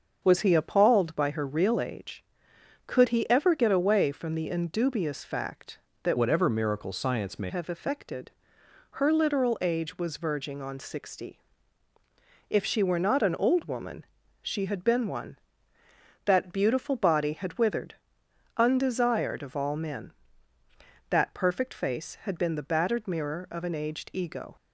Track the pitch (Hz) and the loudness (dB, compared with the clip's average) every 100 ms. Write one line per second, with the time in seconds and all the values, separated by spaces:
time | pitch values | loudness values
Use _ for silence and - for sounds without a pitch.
0 | _ _ 185 180 202 165 - 202 214 226 | _ _ 4 4 6 4 4 4 6 6
1 | 165 156 143 143 139 147 196 220 120 - | 2 -2 -2 -2 -4 0 0 0 -2 -8
2 | - - _ _ _ _ - _ - - | -14 -18 _ _ _ _ -20 _ -2 4
3 | 247 233 - 254 359 320 220 185 185 214 | 4 4 2 2 4 2 4 4 4 4
4 | 147 - 165 160 156 175 170 214 262 240 | 2 0 -4 -4 -2 -4 -2 0 0 0
5 | 156 - - 131 120 - - - _ _ | -2 -4 -6 -6 -6 -10 -18 -20 _ _
6 | 175 123 117 160 170 110 110 104 101 - | 0 2 2 2 2 2 0 -2 -6 -4
7 | 135 123 98 - 92 180 165 170 254 285 | -2 -2 -4 -4 -6 -4 -6 -6 -6 -6
8 | - 127 - _ _ _ _ - _ - | -8 -10 -10 _ _ _ _ -20 _ -2
9 | 285 320 311 285 247 240 185 165 160 - | 2 2 2 2 0 0 0 -2 -4 -4
10 | 170 - 160 147 143 143 135 135 - 147 | -6 -4 -4 -4 -6 -8 -8 -10 -8 -10
11 | - - 117 - _ _ _ _ _ _ | -10 -12 -12 -14 _ _ _ _ _ _
12 | _ _ _ _ _ 208 - 226 185 175 | _ _ _ _ _ 0 0 0 2 2
13 | 185 269 208 165 220 339 156 123 85 73 | 2 2 0 2 2 2 -2 -6 -6 -10
14 | - _ _ _ - - 190 196 226 240 | -14 _ _ _ -8 -4 -4 0 0 0
15 | 220 131 - 139 _ _ _ _ _ _ | -2 -6 -8 -16 _ _ _ _ _ _
16 | - _ - 185 180 196 202 254 - 262 | -20 _ 2 2 2 0 2 2 -2 2
17 | 175 151 147 156 185 - 226 156 - - | 2 2 0 -4 -6 0 0 0 -8 -18
18 | _ _ _ _ _ - 240 262 262 233 | _ _ _ _ _ 0 2 4 0 2
19 | 240 226 131 117 135 143 143 151 160 127 | 0 2 -2 -4 -6 -4 -2 -4 -4 -6
20 | 110 _ _ - _ _ _ _ - _ | -10 _ _ -20 _ _ _ _ -20 _
21 | _ 170 - - 185 180 - - 147 127 | _ 0 0 0 -2 0 -6 -2 -4 -4
22 | - - - 175 170 151 139 160 180 240 | -8 -10 -8 -2 -2 -2 -2 0 0 -2
23 | 220 165 147 160 180 170 175 156 151 156 | -2 -4 -2 -6 -8 -8 -4 -4 -4 -6
24 | - - 170 127 - - _ | -8 -6 -6 -6 -10 -16 _